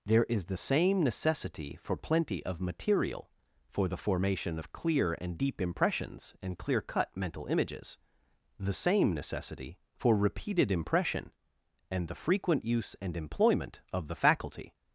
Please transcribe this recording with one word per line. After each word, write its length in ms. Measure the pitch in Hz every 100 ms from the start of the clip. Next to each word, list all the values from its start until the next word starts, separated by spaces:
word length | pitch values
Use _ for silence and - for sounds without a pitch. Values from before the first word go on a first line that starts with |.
There 180 | - 113
is 200 | - 113
the 120 | 87
same 480 | 92 - 139 185 196
necessity 720 | 143 - 156 156 87 - 71 80
for 160 | - 87
plenty 480 | - 165 165 87
of 160 | - 82
material; 720 | 90 - - 196 85 52 - _ _ _ _
for 200 | - 95
the 80 | 87
formation 640 | - 90 98 95 90 82
of 160 | -
clear 440 | - 165 151 90 82
and 160 | 90 82
deep 240 | 139 -
impressions 760 | 90 - 165 - - 98 - -
and 160 | 92 90
clear 220 | - 120
cut 340 | - - - -
mental 300 | 95 - -
images; 520 | 165 101 76 - - _ _ _ _ _ -
the 140 | 98
same 400 | 92 175 208 131
necessity 640 | 78 - 73 - 78 67 - _ _
for 160 | 123 107
repeated 540 | 101 - - 175 117
impression, 600 | 90 80 170 175 95 - _ _ _ _ _ _
and 180 | 92 82
the 60 |
frequent 500 | 80 - 190 - 151
use 300 | 113 117 - -
and 160 | 95 82
employment 680 | 78 - 226 143 69 - _
of 160 | - 76
the 80 | -
faculty. 580 | 143 160 110 - - _ _